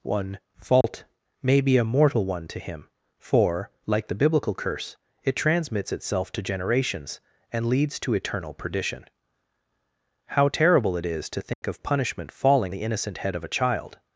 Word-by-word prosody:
One 100 -1 -3 0.2
"fault" 130 0 +2 0.4
may 135 +2 +5
be 135 -1 +5
a 120 - +4
mortal 125 -1 +4
one 90 -3 -4
to - - -7
him, - - -10 0.3
for, 85 +3 +2 0.2
like 110 0 0
the - - -3
Biblical 150 -4 +2
curse, - - -5 0.3
it 135 - 0
transmits 155 - 0
itself 95 -2 -3
to 115 - -4
generations, 100 - -1 0.3
and 115 0 -2
leads 140 +5 +1
to 120 - -1
eternal 95 -5 -3
perdition. - - -4 1.2
How 140 0 +4
terrible 145 - +4
it 85 - -5
is 80 -2 -4
to - - -5
think - - -8
of - - -6
punishment 140 -3 -2
falling 135 -9 +3
the 95 - -7
innocent 105 -4 -3
head 95 -2 -3
of 85 -1 -6
a - - -8
child! 125 -3 -1
110 Hz, 165 wpm, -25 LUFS, 95-135 Hz, 1.2 s, may